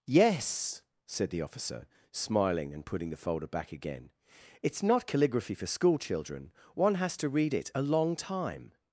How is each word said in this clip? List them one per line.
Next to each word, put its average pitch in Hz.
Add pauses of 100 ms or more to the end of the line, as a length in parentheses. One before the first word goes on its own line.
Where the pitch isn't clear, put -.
"Yes," 165 (220)
said -
the 85
Officer, - (240)
smiling 90
and 76
putting 85
the 78
folder 78
back 80
again, 67 (520)
"it's -
not 226
calligraphy 123
for 92
school 170
children. 73 (220)
One 196
has 180
to 151
read 151
it -
a 135
long 160
time. 120 (200)